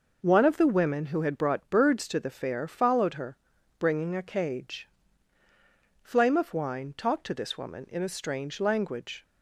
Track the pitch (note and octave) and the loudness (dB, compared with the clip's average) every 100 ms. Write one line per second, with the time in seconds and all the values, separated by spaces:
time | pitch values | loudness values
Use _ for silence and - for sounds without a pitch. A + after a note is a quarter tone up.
0 | _ _ F3+ F#3+ C#4+ D4+ D#4+ F#3 D#3+ C#3+ | _ _ 4 6 6 4 2 4 2 0
1 | D3+ D#3 D#3 C#3+ D3 C#3 _ G3+ C#4+ C4 | -2 -2 -2 0 0 0 _ 4 4 2
2 | - D#3+ - - C3+ A#2+ D#3+ - B3 B3+ | -2 -4 -4 -6 -4 -4 -6 0 2 2
3 | F#3+ D3 B2+ - _ _ _ _ E3 D#3 | 0 -2 -12 -14 _ _ _ _ 0 0
4 | E3 F#3 F#3 G#3 D#3+ B2+ C3+ - - _ | -2 -6 -4 -4 -2 -4 -8 -16 -16 _
5 | _ _ _ _ _ _ _ _ _ _ | _ _ _ _ _ _ _ _ _ _
6 | - A#3+ A#3+ D4+ - E3 C#3+ B2+ C#3 - | 0 4 6 4 0 -4 -4 -6 -8 -4
7 | A3+ D#4 - C3 G#2+ - B2 E2+ - F3 | -2 -2 -4 -6 -6 -8 -10 -12 -8 -6
8 | F3+ - - C3+ C#3+ - G3 A3 G3 B2 | -6 -6 -6 -6 -6 -2 0 0 -2 -6
9 | - - _ _ | -10 -16 _ _